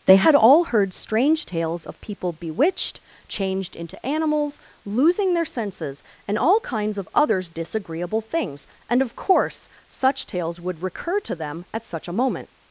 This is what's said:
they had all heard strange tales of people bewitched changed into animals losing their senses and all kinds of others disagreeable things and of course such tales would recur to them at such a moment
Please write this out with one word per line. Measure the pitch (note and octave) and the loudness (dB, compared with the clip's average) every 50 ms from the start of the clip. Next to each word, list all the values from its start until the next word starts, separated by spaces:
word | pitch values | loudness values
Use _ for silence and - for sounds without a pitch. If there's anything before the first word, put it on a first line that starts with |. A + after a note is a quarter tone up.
| _ | _
they | - C#4+ | 8 6
had | D4 D4 D#4+ C#4+ | 8 8 6 6
all | A#3+ - A#3+ C#4 E4+ E4+ | 6 8 8 8 6 4
heard | - - G#3+ G3 F#3+ - | 2 2 0 0 0 -2
strange | - - - G#3+ A3 C4 D4 D#4+ D4+ - | -8 -6 -2 0 2 4 2 2 0 -2
tales | - F3 E3 E3 D#3+ E3 E3+ - | -4 -4 -2 -2 -2 -2 -4 -6
of | - E3+ _ | -10 -12 _
people | - - G3+ _ - F3 | -10 -10 -8 _ -4 -6
bewitched | E3 - F3 D#3+ D#3 F3+ C4+ F#4+ - - - - - - _ _ - - _ | -4 -4 -8 -6 0 2 2 2 2 -2 -6 -6 -6 -10 _ _ -20 -20 _
changed | _ - - G3 F#3+ F#3+ F#3+ F#3+ - - | _ -6 -4 -2 -2 -2 -2 -4 -6 -8
into | - E3+ E3 - - - | -10 -10 -10 -10 -8 -6
animals | C4 D4 D#4+ D#4+ D4+ D4+ D4+ D4 D4 C#4+ - - - - _ _ | -4 -2 0 0 0 2 0 0 -2 -4 -12 -18 -20 -20 _ _
losing | G3+ G3+ A#3 C#4 E4 F4+ - G4 F#4 F4 | -4 0 4 4 4 4 4 2 2 2
their | E4+ E4 | 0 0
senses | - - B3 G#3+ G3+ - - D#3+ C#3+ C#3 - - - - - _ | -2 -4 -4 -4 -4 -4 -4 -6 -6 -6 -10 -16 -20 -20 -12 _
and | - G#3+ | -4 -2
all | - - D4+ G4 A#4 | 2 4 4 4 2
kinds | - - C4 G#3+ G#3 G#3+ G3+ | 0 -2 -4 -2 -2 -2 -2
of | G3+ F#3 - - | -4 -6 0 2
others | - D4+ A#3+ G#3 F#3 F#3 E3 | 2 2 4 2 0 -2 -4
disagreeable | - E3 E3 - - A3 F#3 - D#3+ E3 F3 E3+ G#3+ A3+ | -6 -6 -4 -2 -4 -4 -4 -4 -6 -6 -4 -2 -2 -4
things | A3 _ - E4 A#3+ D#3+ C#3 D3 - - - _ _ | -4 _ -2 -2 -2 -2 -6 -10 -12 -16 -18 _ _
and | - B3 B3+ | -2 0 0
of | C4 A3+ - | 0 0 -4
course | - - - F#4 C#4 F3 D#3 - - - - - - _ | -8 0 2 2 4 2 0 -4 -10 -12 -12 -16 -20 _
such | _ - - - C4 C#4 - - | _ -4 0 0 0 0 0 -8
tales | - - F3+ E3+ E3 E3+ E3 | -4 -4 -2 -2 -2 -4 -4
would | E3+ F3+ F3 D#3 F3 | -4 -6 -4 -2 -6
recur | F3+ _ - - E4+ F#4 G#4 | -6 _ -6 -4 -2 -2 -2
to | - - F#3+ | -2 -4 -6
them | D3+ D#3+ D3 D3 E3+ F3 _ - | -4 -4 -6 -6 -8 -10 _ -8
at | A#3 - | -8 -6
such | - - D#3 - | -6 -8 -6 -6
a | - E3+ | -4 -2
moment | G#3+ C4 C4 F#3 C#3+ - _ _ _ _ _ | 0 0 0 0 -4 -8 _ _ _ _ _